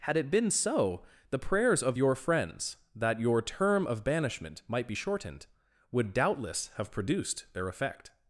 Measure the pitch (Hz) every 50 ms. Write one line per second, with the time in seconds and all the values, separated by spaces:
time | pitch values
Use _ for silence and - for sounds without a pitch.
0 | - - 151 165 147 139 175 220 240 202 - - - 208 294 262 117 95 90 -
1 | - - - - _ _ - 131 - - 190 202 233 254 196 - 120 131 123 123
2 | 135 135 131 127 - - 165 156 104 82 - - - - - _ _ _ _ 107
3 | 113 113 110 110 117 120 117 117 113 - - - 190 202 202 196 185 120 120 110
4 | 107 135 151 165 151 120 - - - 76 78 - _ - 113 123 120 120 104 -
5 | - 196 202 196 - 85 71 - - _ _ _ _ _ _ _ _ _ - 123
6 | 117 101 95 120 139 185 214 151 117 85 - - - - - - 104 - - 117
7 | 98 101 170 196 - - - - - - - 92 92 92 87 - 135 - - -
8 | - - _ _ _